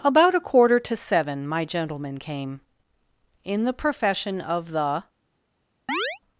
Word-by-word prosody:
About 315 +6 +7
a 360 - +4
quarter 240 -6 +6
to 240 -1 -4
seven 145 -9 -1
my 160 +2 -1
gentleman 150 -4 -5
came. 135 -1 -9 0.8
In 205 +4 -2
the 255 - 0
profession 205 -9 -1
of 170 -1 -4
the 150 +1 -1
170 Hz, 120 wpm, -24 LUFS, 150-240 Hz, 0.8 s, About